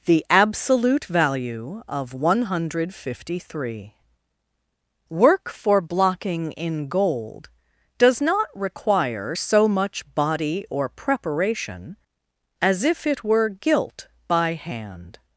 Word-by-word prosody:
The 165 -2 +4
absolute 245 +7 +4
value 135 - -1
of 135 -3 -6
one 170 - +1
hundred 165 -1 -3
fifty 170 +3 -8
three 115 -8 -8 1.2
Work 250 - +4
for 205 -3 +2
blocking 175 -2 -1
in 160 -3 -5
gold 160 - -2 0.5
does 245 +2 +5
not 385 +8 +2
require 185 - -1
so 210 +4 +4
much 195 -1 -1
body 155 +4 -1
or 140 -1 -2
preparation 170 - -3 0.7
as 190 +4 +2
if 320 0 0
it 285 -5 -1
were 220 +1 +3
gilt 310 - -1 0.2
by 170 -1 +2
hand. 105 - -11
175 Hz, 110 wpm, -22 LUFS, 150-215 Hz, 1.2 s, does